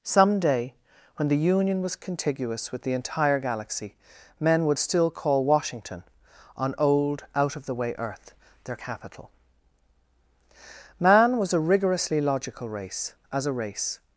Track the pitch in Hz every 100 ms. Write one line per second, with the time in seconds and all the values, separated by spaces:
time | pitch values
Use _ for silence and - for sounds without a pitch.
0 | - 196 196 208 170 127 123 _ _ _
1 | _ - 147 147 165 190 190 190 180 -
2 | - 175 - 135 120 113 - 123 131 127
3 | - - 147 139 131 113 107 - 104 _
4 | _ - - _ 156 165 156 143 - 180
5 | 165 - 156 139 135 151 - 120 - 90
6 | - _ _ - - - 135 - 147 143
7 | 143 147 - 143 143 143 135 120 120 -
8 | 113 95 - _ _ _ - 120 - 113
9 | - - - _ _ _ _ _ _ _
10 | _ _ _ _ _ - - - - _
11 | 180 208 233 247 190 175 156 196 190 180
12 | - 156 143 135 127 - 117 104 95 -
13 | - _ _ 139 139 123 107 - - -
14 | _